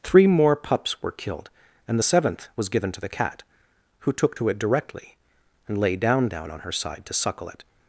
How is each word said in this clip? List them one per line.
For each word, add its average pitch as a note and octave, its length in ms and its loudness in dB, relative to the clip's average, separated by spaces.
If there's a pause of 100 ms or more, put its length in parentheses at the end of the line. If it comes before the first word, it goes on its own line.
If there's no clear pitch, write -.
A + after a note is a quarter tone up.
Three F#3+ 240 8
more D3+ 280 4
pups - 480 -4
were F#2 80 -4
killed, - 380 -10 (380)
and A#2 120 0
the A2+ 40 2
seventh C#3 540 0
was G2+ 140 -4
given G2 220 -2
to - 80 -14
the - 100 -8
cat, - 340 -6 (560)
who C#3 120 -2
took - 240 -2
to A2 160 -2
it G2 100 -2
directly, - 580 -4 (500)
and G#2 100 -4
lay G2+ 180 0
down A#2+ 320 2
down D#2+ 240 -8
on D#2 100 -12
her E2 120 -10
side - 320 -10
to - 80 -12
suckle - 360 -6
it. - 140 -20 (260)